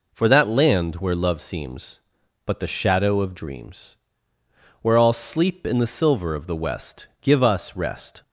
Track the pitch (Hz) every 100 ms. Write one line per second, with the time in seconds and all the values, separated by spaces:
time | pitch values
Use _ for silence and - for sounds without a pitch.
0 | _ - 110 139 110 117 151 95 85 85
1 | 92 87 90 82 - 82 67 65 - -
2 | _ _ _ _ - 98 87 - 104 92
3 | 104 101 95 90 78 65 55 - - -
4 | _ _ _ _ _ _ _ _ 113 117
5 | 117 117 - 156 185 - - 120 120 -
6 | 160 123 87 76 82 80 78 - - -
7 | - _ 135 143 123 95 - 90 76 -
8 | - - _